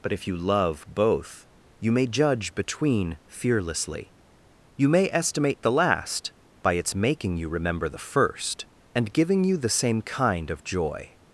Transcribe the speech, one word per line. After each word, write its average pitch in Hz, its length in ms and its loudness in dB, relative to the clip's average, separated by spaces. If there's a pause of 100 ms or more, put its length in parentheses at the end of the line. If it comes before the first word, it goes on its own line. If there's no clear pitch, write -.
But 101 120 -2
if - 140 -6
you 95 80 -2
love 87 520 0
both, 101 600 0 (320)
you 110 120 0
may 127 160 2
judge 123 480 0
between 101 720 0
fearlessly; 85 880 -2 (640)
you 139 120 4
may 180 220 4
estimate 147 500 0
the 113 100 4
last, 139 640 0 (300)
by 92 100 4
its 87 220 -2
making 101 420 0
you 82 120 -4
remember 82 400 -2
the 76 80 -10
first, - 720 -2 (260)
and 113 200 -2
giving 185 300 2
you 185 140 2
the 120 120 -2
same 113 320 0
kind 87 480 -2
of 80 140 -8
joy. 80 520 -4 (180)